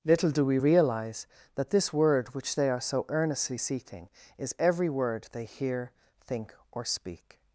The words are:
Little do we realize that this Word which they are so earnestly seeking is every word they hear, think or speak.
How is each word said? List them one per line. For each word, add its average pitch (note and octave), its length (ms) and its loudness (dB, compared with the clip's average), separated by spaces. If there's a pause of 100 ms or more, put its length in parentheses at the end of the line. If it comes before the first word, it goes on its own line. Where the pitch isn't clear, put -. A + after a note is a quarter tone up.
Little D#3+ 280 4
do C#3+ 120 2
we C3+ 140 2
realize C3 720 2 (300)
that C#3 140 -4
this G3+ 220 0
Word D3 420 2
which - 200 -8
they C#3 160 2
are B2 100 -2
so C3 280 -4
earnestly D3+ 500 -2
seeking A2+ 540 -8 (280)
is - 220 -8
every F3 300 2
word B2 420 -2
they A#2 140 -8
hear, B2+ 460 -6 (280)
think A2 340 -8 (180)
or A#2 120 -8
speak. - 560 -10 (140)